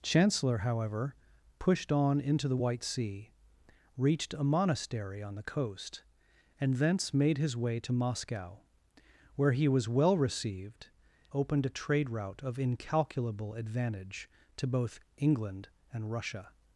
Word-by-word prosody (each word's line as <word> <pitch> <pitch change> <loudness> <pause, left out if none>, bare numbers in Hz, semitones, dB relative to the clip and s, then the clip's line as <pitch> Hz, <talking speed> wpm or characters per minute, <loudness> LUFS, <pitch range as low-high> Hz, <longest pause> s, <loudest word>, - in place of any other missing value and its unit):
Chancellor, 155 - +5
however, 115 +2 -2 0.4
pushed 185 -3 +2
on 145 -1 +4
into 145 +1 +1
the 130 -2 +1
White 125 -1 -1
Sea, 110 -5 -4 0.7
reached 140 +1 +2
a 150 - -4
monastery 130 - +1
on 100 -1 -9
the 105 - -10
coast, 110 -8 -5 0.6
and 135 -2 +2
thence 155 +8 +2
made 145 +3 +4
his 145 -3 0
way 120 -1 -1
to 125 - -3
Moscow, 115 -5 -3 0.7
where 140 0 +5
he 145 +4 +3
was 130 -4 +3
well 150 +11 +5
received, 105 -6 -3 0.4
opened 140 0 +1
a 130 - -6
trade 145 -1 +1
route 100 -3 -7
of 130 -2 -5
incalculable 125 -5 -1
advantage 110 -4 -5 0.3
to - - -3
both 125 -3 -1 0.2
England 110 -10 0 0.2
and 110 -2 -6
Russia. 115 -1 -6
125 Hz, 135 wpm, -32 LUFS, 110-145 Hz, 0.7 s, Chancellor